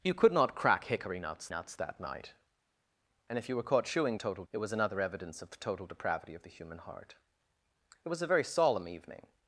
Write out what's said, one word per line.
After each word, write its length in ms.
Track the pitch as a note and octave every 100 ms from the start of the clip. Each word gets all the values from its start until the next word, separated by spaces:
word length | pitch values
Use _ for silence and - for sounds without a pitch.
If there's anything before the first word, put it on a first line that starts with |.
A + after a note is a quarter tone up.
You 120 | F#3
could 160 | F3+ A3+
not 240 | E3+ B2+
crack 300 | - C3 F#2+
hickory 340 | - A2+ G2 F2+
nuts 280 | D#2+ D#2+ -
nuts 260 | E2+ - -
that 260 | E2+ -
night, 320 | C#2 C2+ - _ _ _ _ _ _ _ _ _ _
and 120 | A#2
if 100 | A2+
you 60 | B2+
were 80 |
caught 220 | A2+ C3 -
chewing 320 | E3+ C#3
total 300 | A2 A2 F#2+ F2+
it 60 | A2
was 120 | G#2+
another 300 | A2 G#2+ G2
evidence 420 | F#2+ F2+ F2 D#2+
of 100 | F2
the 60 | -
total 300 | A#2 F#2+ F2+
depravity 480 | - G2+ E2 -
of 80 | D#2+
the 60 | -
human 300 | - E2 E2
heart. 360 | - - - - _ _ _ _ _ _ _ -
It 40 | -
was 120 | E3
a 60 | E3+
very 160 | F3
solemn 460 | C3 - D#3+ G#2 E2+
evening. 380 | E2+ - - - _